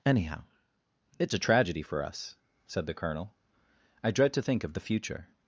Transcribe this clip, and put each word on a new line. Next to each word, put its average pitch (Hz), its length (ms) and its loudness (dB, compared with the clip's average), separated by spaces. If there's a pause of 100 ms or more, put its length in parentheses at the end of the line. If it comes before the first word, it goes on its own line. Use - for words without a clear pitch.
"Anyhow, 92 420 2 (720)
it's - 160 0
a 92 100 -2
tragedy 87 380 4
for 76 200 -4
us," - 320 -10 (300)
said 85 220 -4
the - 60 -4
Colonel." 82 420 -4 (680)
I 113 60 2
dread 135 240 4
to 139 80 0
think 127 240 0
of 78 100 -8
the 95 140 -8
future." 110 400 -4 (200)